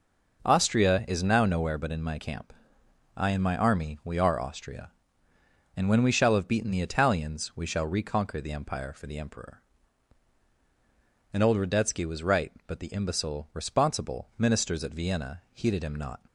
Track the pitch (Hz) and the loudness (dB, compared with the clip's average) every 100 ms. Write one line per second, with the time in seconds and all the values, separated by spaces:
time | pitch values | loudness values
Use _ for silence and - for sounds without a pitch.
0 | _ _ _ _ - 156 - 117 95 95 | _ _ _ _ 2 4 4 4 4 4
1 | 117 87 95 117 107 85 80 78 78 80 | 2 -2 4 4 4 2 0 -2 -4 -4
2 | 80 76 - 73 - - _ _ _ _ | -4 -6 -6 -10 -12 -20 _ _ _ _
3 | _ - 98 98 92 87 113 95 78 76 | _ -4 0 2 0 2 2 2 -2 -8
4 | 85 85 90 78 65 - - - 73 _ | -4 2 2 2 -4 -10 -12 -14 -16 _
5 | _ _ _ _ _ _ _ - 95 110 | _ _ _ _ _ _ _ -2 2 4
6 | 127 120 123 104 85 113 113 95 85 - | 4 4 4 4 2 -2 0 -2 0 2
7 | 139 90 76 76 - - 82 82 80 98 | 4 2 -2 -8 -10 -8 -4 -2 0 -2
8 | - 107 101 78 73 73 73 67 69 - | 0 -2 -2 -6 -6 -8 -6 -8 -8 -12
9 | 73 73 73 - - - _ _ _ _ | -10 -10 -10 -14 -18 -20 _ _ _ _
10 | _ _ _ _ _ _ _ _ _ _ | _ _ _ _ _ _ _ _ _ _
11 | _ _ _ 101 113 107 95 104 107 - | _ _ _ 2 4 4 2 2 0 -2
12 | 80 80 85 95 - - - 82 87 101 | -4 -2 2 2 2 -10 -12 -10 -6 -4
13 | 95 - 78 73 73 82 - - 151 - | -2 -4 -4 -6 -8 -10 -2 2 2 0
14 | 78 64 - - 117 113 - 82 76 78 | -6 -8 -10 0 2 2 0 -4 -4 -4
15 | 87 90 67 80 _ - 120 95 78 73 | -4 -4 -6 -12 _ -4 -2 -2 -4 -6
16 | 71 - _ | -8 -10 _